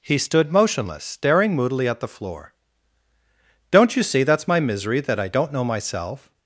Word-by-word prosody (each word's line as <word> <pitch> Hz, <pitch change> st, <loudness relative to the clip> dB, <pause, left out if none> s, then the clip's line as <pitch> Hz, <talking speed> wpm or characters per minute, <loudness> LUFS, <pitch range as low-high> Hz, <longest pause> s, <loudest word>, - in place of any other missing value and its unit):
He 145 Hz, -, -1 dB
stood 160 Hz, +3 st, +1 dB
motionless, 210 Hz, +3 st, +1 dB
staring 180 Hz, +7 st, +1 dB
moodily 130 Hz, -1 st, -1 dB
at 120 Hz, -, -3 dB
the -, -, -7 dB
floor. -, -, -13 dB, 1.2 s
"Don't 225 Hz, +7 st, +6 dB
you 255 Hz, -, +2 dB
see 135 Hz, -11 st, +1 dB
that's 155 Hz, +2 st, +1 dB
my 175 Hz, -1 st, +3 dB
misery 110 Hz, -3 st, -2 dB
that 125 Hz, -6 st, -3 dB
I 100 Hz, -, -3 dB
don't 140 Hz, -, -2 dB
know 130 Hz, -2 st, -2 dB
myself?" 110 Hz, -4 st, -6 dB
145 Hz, 175 wpm, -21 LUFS, 125-175 Hz, 1.2 s, Don't